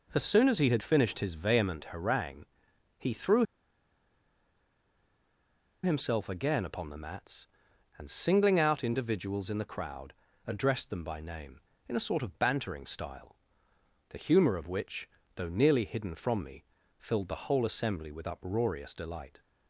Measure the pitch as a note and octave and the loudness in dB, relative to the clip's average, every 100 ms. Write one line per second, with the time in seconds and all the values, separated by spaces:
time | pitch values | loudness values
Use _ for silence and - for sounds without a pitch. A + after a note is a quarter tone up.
0 | _ A#3+ - - C4+ F#3+ C#3 A#2 - D#3 | _ -2 4 6 6 6 4 4 4 4
1 | A#2 - G2+ D#2+ F#2 A#2+ G2 D#2+ - E2+ | 4 0 -4 -2 2 4 4 -2 -8 -4
2 | F#2+ B2+ D2+ C2+ - _ _ _ _ _ | -2 -2 -2 -10 -20 _ _ _ _ _
3 | C3+ A2 - A3+ A3+ _ _ _ _ _ | -6 -4 4 4 4 _ _ _ _ _
4 | _ _ _ _ _ _ _ _ _ _ | _ _ _ _ _ _ _ _ _ _
5 | _ _ _ _ _ _ _ _ F#3 D3+ | _ _ _ _ _ _ _ _ 0 0
6 | - A2+ - F#2 C3+ D3 F2+ - D#2+ D2+ | 2 0 0 -4 0 0 -2 -6 -8 -8
7 | D2+ F#2 - - - _ _ _ _ - | -8 -10 -12 -16 -16 _ _ _ _ -14
8 | D2 - - G3 G3+ F3+ D#3 D3+ A#2+ A#2 | -8 -2 2 4 6 4 4 2 0 -2
9 | A#2 G#2 G2 G2+ G2 G#2+ G#2 - D#2 C#2 | -2 -4 -2 -4 -2 -4 -4 -6 -6 -8
10 | C#2 - _ _ - G#2 C3+ B2+ - F#2 | -12 -18 _ _ -8 0 0 0 -4 -6
11 | D#2+ D#2 D#2+ E2 C#2+ C2 _ _ - A#3 | -6 -8 -8 -10 -10 -16 _ _ -6 -4
12 | - F3 A2 - A#2+ C#3 - D2 C2+ - | -2 -2 -4 0 0 2 -4 -8 -8 -8
13 | D2+ C2+ - _ _ _ _ _ _ _ | -8 -10 -16 _ _ _ _ _ _ _
14 | _ - - F3 D#3 F#2 D#2 F#2 - - | _ -12 4 6 6 2 -2 -4 -4 -10
15 | - _ _ - F2 F#2 D3 C3+ G2+ A2+ | -12 _ _ -6 -4 4 4 4 0 -4
16 | G2+ E2 - A2 C#2 C2+ _ _ _ _ | -6 -4 -2 -2 -4 -14 _ _ _ _
17 | - A2 F2+ D2 - C#3 A2+ - A#2 F2+ | -2 -2 -2 -6 0 2 2 0 -2 -2
18 | D#2 D2+ E2 E2+ F#2 G#2+ A#2 D2+ C#2 - | -6 -8 -8 -6 -4 0 0 -2 -8 -8
19 | E2 E2 C2+ - _ _ | -8 -8 -10 -18 _ _